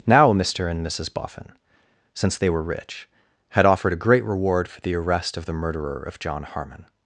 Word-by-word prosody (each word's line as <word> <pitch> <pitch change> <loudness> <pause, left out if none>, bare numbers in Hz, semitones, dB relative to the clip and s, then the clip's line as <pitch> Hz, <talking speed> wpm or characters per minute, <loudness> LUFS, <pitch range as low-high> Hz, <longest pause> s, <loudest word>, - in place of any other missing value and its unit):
Now 110 - +9
Mister 95 -1 0
and 85 -1 -4
Missus 80 -2 -5
Boffin, - - -10 0.7
since 95 - 0
they 95 - +1
were 80 -2 -1
rich, 85 - -8 0.4
had 95 - +5
offered 95 -1 +4
a 85 - -7
great 125 +2 +6
reward 95 -4 0
for - - -19
the 90 -1 -3
arrest 85 +1 -1
of 85 - -8
the 80 - -6
murderer 80 -3 -5
of - - -11
John - - -6
Harmon. - - -11
90 Hz, 195 wpm, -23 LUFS, 80-95 Hz, 0.7 s, Now